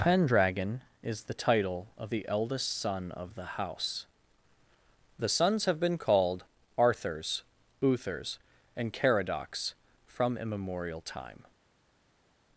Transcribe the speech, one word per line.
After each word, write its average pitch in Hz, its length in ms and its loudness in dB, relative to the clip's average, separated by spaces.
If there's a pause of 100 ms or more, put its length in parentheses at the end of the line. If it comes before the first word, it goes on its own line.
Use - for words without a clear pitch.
Pendragon 110 760 4 (240)
is 110 240 -6
the - 80 -6
title 98 600 2
of 107 160 -8
the 110 200 -4
eldest 113 520 -2
son 95 360 -4
of 90 180 -10
the - 260 -8
house. - 440 -6 (1120)
The 117 100 0
sons 202 360 2
have 160 180 0
been 175 160 0
called 92 480 2 (320)
Arthurs, 107 680 2 (400)
Uthers, 117 540 -2 (400)
and 117 160 -4
Caradocs, 90 800 0 (420)
from 123 220 0
immemorial 92 640 -6
time. - 460 -14 (1120)